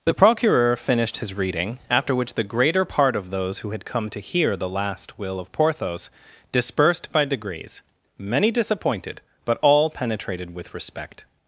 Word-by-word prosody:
The 165 - +2
procureur 200 - +5
finished 120 -2 0
his 100 -5 -6
reading, 95 +3 -2
after 125 +2 +2
which 125 -1 -2
the 115 - 0
greater 130 - +2
part 140 -6 +2
of 95 -3 -5
those 95 0 -3
who 105 - -6
had 110 - -7
come 110 -3 -4
to 105 - -7
hear 170 - +1
the 95 -1 -4
last 100 0 -5
will 95 -2 -5
of 90 +1 -13
Porthos 155 - -1 0.4
dispersed 145 +7 +2
by 150 -2 +4
degrees, 105 - -6 0.3
many 125 - +1
disappointed, 210 - -2 0.2
but 115 0 0
all 150 +1 +6
penetrated 95 - -5
with 90 - -11
respect. - - -9
115 Hz, 165 wpm, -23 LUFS, 95-150 Hz, 0.4 s, all